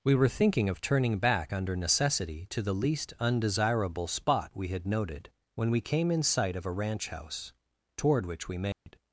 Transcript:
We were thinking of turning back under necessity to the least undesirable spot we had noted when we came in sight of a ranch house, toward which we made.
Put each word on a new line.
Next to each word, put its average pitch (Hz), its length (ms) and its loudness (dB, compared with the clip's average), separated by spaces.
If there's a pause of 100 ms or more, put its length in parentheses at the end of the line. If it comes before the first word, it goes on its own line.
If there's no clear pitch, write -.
We 139 120 6
were 131 140 6
thinking 185 380 4
of 92 140 -2
turning 123 380 2
back 101 340 0
under 95 240 -2
necessity 90 760 -2
to 113 120 -2
the 98 120 0
least 139 440 -2
undesirable 107 880 0
spot - 480 0
we 95 140 -4
had 90 180 -4
noted 101 420 -4 (280)
when 113 140 0
we 117 100 2
came 165 280 0
in 165 140 2
sight 98 320 0
of 90 100 -6
a 92 60 -2
ranch 104 380 -4
house, - 420 -12 (460)
toward 139 280 2
which 85 220 -6
we 90 100 -6
made. - 420 -6 (140)